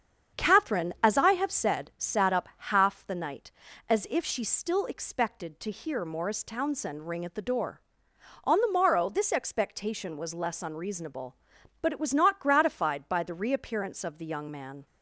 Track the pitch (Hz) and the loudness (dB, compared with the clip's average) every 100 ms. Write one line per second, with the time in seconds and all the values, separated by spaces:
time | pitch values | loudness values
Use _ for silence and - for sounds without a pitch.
0 | _ _ _ - - 392 - 190 170 - | _ _ _ -4 6 6 6 -2 -2 2
1 | 220 208 349 359 381 - 214 139 143 _ | 4 6 4 4 0 0 0 0 -4 _
2 | - 220 190 185 - _ - 202 196 - | -4 2 4 2 -2 _ 0 4 4 2
3 | - 180 156 139 - _ - - - 220 | -8 -6 -6 -8 -14 _ -20 -20 0 0
4 | - 339 - - 220 - - 370 - - | 2 -2 -2 -4 -4 -4 -2 -2 -2 -8
5 | - - 226 _ 165 156 214 202 311 269 | -8 -2 -2 _ -12 -8 -8 -6 -6 -4
6 | 165 160 180 214 - 226 285 285 170 147 | -4 -4 -4 -4 -8 -4 -4 -4 -6 -8
7 | 160 170 175 208 185 247 175 - _ _ | -6 -6 -6 -6 -4 -2 -2 -8 _ _
8 | _ _ - - - 349 453 359 370 196 | _ _ -20 -8 2 2 4 4 4 4
9 | 180 208 - 269 - - 196 - 208 220 | 2 0 0 -2 -2 -2 -2 -4 -6 -6
10 | 185 151 165 170 170 - 170 156 185 180 | -8 -6 -6 -4 -4 -4 -8 -6 -6 -6
11 | 156 139 127 _ _ - - _ 320 320 | -8 -8 -10 _ _ -20 -20 _ -2 0
12 | 294 285 359 392 277 277 320 - 156 147 | 0 4 4 4 4 4 4 2 -2 -2
13 | - 180 175 170 220 269 - 220 196 - | -2 -2 -2 -4 -2 -2 -2 -4 -4 -6
14 | 175 156 160 151 151 147 135 143 143 _ | -8 -8 -6 -6 -6 -10 -10 -14 -16 _